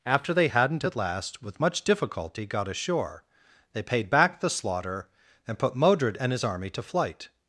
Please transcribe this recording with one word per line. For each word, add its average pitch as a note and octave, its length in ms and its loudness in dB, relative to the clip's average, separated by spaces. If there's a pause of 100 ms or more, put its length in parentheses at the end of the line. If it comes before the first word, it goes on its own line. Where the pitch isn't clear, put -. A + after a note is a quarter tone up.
After C3 280 2
they E3+ 140 4
hadn't C3+ 400 2
at C#3 100 -2
last, F#2+ 460 -4
with G#2 180 -12
much E3 240 0
difficulty, G#2+ 600 -2
got G2+ 220 -4
ashore, F#2+ 560 -4 (500)
they A2 100 -4
paid A2 280 0
back D3+ 320 4
the F3 80 0
slaughter, F#2 600 -4 (380)
and A2+ 120 -6
put B2+ 160 0
Modred D3 440 4
and B2+ 120 0
his B2 120 -2
army F#2+ 280 -4
to B2 120 -6
flight. C#3 460 -4 (200)